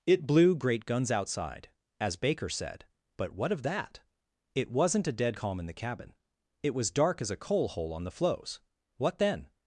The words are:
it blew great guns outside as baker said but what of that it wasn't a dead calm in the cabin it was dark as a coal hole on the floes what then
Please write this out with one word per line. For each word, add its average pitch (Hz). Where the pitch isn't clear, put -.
it 180
blew 170
great 123
guns 120
outside 95
as 101
baker 123
said -
but 90
what 110
of 156
that 170
it 131
wasn't 127
a 151
dead 120
calm 95
in 85
the 85
cabin -
it 143
was 120
dark 160
as 104
a 90
coal 180
hole 80
on 85
the 90
floes -
what 151
then 165